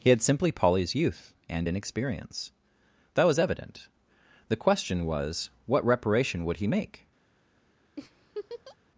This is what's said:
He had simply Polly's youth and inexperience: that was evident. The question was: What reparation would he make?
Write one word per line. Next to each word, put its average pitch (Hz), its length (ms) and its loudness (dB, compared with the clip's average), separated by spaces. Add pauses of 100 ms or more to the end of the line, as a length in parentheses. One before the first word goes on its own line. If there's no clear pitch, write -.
He 127 80 4
had 123 140 6
simply 143 280 2
Polly's 92 440 2
youth 113 400 -4 (120)
and 85 220 -2
inexperience: 98 840 -6 (640)
that 160 100 4
was 151 120 2
evident. - 520 -4 (580)
The 110 80 -2
question 95 500 0
was: 78 440 -4 (160)
What 113 180 0
reparation 113 640 0
would 85 180 -4
he 101 40 -2
make? - 380 -6 (1900)